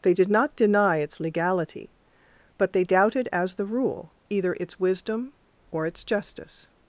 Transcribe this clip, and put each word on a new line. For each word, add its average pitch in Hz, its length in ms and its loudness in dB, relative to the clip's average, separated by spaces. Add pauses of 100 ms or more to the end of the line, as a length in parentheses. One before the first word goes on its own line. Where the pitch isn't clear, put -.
They 180 120 4
did 185 160 4
not 226 260 2
deny 202 420 4
its 151 220 -4
legality; 165 720 -4 (640)
but 185 160 2
they 185 100 2
doubted 202 500 2
as 180 240 -2
the 202 100 -4
rule 220 480 -4 (160)
either 185 240 0
its - 260 -10
wisdom 220 540 -2 (360)
or 160 160 -4
its - 180 -8
justice. - 640 -6 (200)